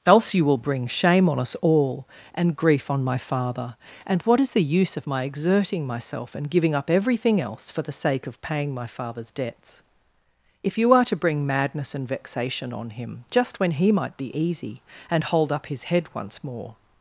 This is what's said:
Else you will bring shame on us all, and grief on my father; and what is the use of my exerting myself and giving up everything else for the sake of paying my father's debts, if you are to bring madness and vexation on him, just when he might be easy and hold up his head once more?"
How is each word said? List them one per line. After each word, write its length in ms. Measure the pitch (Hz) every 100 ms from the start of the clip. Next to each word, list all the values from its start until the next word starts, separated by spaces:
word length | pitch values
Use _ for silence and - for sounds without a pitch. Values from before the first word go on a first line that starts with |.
Else 280 | - 214 -
you 120 | 185
will 120 | 147 135
bring 300 | 143 135 123
shame 420 | - 175 185 180
on 100 | 131
us 140 | 127 -
all, 460 | 165 156 139 131 - - -
and 220 | - 175
grief 340 | 147 165 143 -
on 140 | 139
my 160 | 131 127
father; 560 | - 131 123 123 120 - - -
and 160 | - 185
what 180 | 226 240
is 140 | 269
the 100 | 220
use 320 | 147 175 190
of 140 | - -
my 160 | 131
exerting 640 | 131 143 160 196 196 180 139
myself 480 | 120 - 131 120
and 160 | - 147
giving 240 | 175 160
up 160 | 147 -
everything 500 | 180 220 240 233 208
else 300 | 117 110 -
for 100 | -
the 120 | 147
sake 340 | - 156 135 139
of 140 | -
paying 320 | - 151 143
my 100 | 131
father's 460 | 117 - 120 117 113
debts, 500 | - 123 - - - _ _ _ _ _ _ _ _
if 140 | 196 220
you 160 | 233
are 120 | 254
to 120 | 247 175
bring 300 | 170 147 143
madness 480 | 135 139 151 139
and 120 | 143 123
vexation 680 | 127 - 131 127 - 127
on 160 | 117 113
him, 340 | 110 117 110 -
just 280 | 247 247 -
when 120 | 180
he 200 | 143 190
might 280 | 202 127 -
be 180 | 131 151
easy 440 | 170 165 113 117 _ - -
and 160 | 170
hold 260 | - 165 151
up 140 | 143
his 200 | - 139
head 280 | - 175 160
once 320 | - 104 -
more?" 320 | 143 117 101 110 _ _